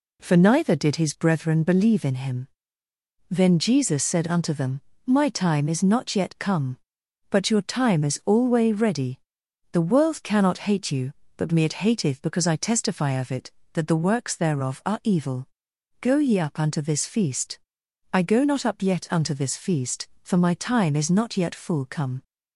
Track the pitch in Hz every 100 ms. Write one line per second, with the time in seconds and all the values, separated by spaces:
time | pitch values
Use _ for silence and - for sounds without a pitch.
0 | _ _ - 175 196 269 320 160 151 143
1 | 156 - 165 160 160 160 160 185 220 214
2 | 139 127 135 127 131 _ _ _ _ _
3 | _ _ _ 180 185 170 214 269 262 143
4 | - 175 165 170 165 143 131 135 - _
5 | - 262 294 - 185 151 147 165 190 233
6 | - 202 180 - - 180 131 127 _ _
7 | _ _ _ 202 - 214 - 233 254 165
8 | 147 - - 214 247 240 226 202 226 143
9 | 127 127 _ _ _ _ _ 175 165 262
10 | 320 311 - 208 190 175 - 202 - 135
11 | 127 - - - 170 165 156 - 202 233
12 | 156 135 160 - 170 156 - 233 - -
13 | 143 131 131 131 - _ _ - 156 160
14 | 175 233 - - 165 147 131 135 - 214
15 | 226 180 135 127 135 _ _ _ _ _
16 | 240 285 285 202 151 - 156 156 147 147
17 | - 233 165 123 - - _ _ _ _
18 | _ 190 180 220 285 277 233 - 190 180
19 | - 175 151 139 135 - - 156 123 -
20 | - - - 180 175 170 - 247 170 147
21 | 151 180 226 202 170 - - 160 131 -
22 | 135 127 _ _ _